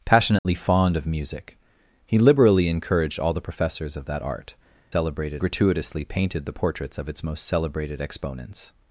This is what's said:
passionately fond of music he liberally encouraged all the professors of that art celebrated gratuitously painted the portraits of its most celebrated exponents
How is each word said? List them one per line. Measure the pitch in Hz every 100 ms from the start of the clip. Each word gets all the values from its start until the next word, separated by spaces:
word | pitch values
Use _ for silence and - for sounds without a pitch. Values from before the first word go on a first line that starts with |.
passionately | - 117 - 104 92
fond | 85 - 92 92 82
of |
music | 76 80 71 71 - _ _ _ _ _
he | _ 110
liberally | 120 143 113 95 87
encouraged | 82 - 90 80 -
all | 82
the | 80
professors | - - 82 - 78
of | 73
that | 67 73
art | 71 62 - - _ _ _
celebrated | 85 80 73 76 71
gratuitously | 87 - 98 80 76 78
painted | 73 95 95 80
the | 71
portraits | - 90 - 69 -
of | 73
its | 78
most | 78 78 -
celebrated | 85 80 78 73 71
exponents | 73 - 73 64 62 95 - _ _